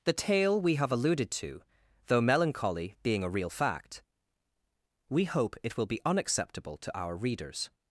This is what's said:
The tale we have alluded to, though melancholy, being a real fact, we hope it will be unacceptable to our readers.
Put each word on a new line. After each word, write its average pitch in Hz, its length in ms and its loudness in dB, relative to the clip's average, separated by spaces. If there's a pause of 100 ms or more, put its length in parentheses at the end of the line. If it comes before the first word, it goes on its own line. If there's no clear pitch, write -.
The 165 100 2
tale 196 480 2
we 170 140 4
have 143 160 0
alluded 127 400 2
to, 71 300 -8 (460)
though 120 140 4
melancholy, 117 800 2
being 107 200 2
a 90 60 -2
real 90 200 -2
fact, - 540 -4 (1040)
we 170 160 2
hope 131 380 0
it - 140 -6
will 113 100 0
be 113 180 -4
unacceptable 90 720 -2
to - 200 -10
our 87 180 -4
readers. 95 540 -6 (200)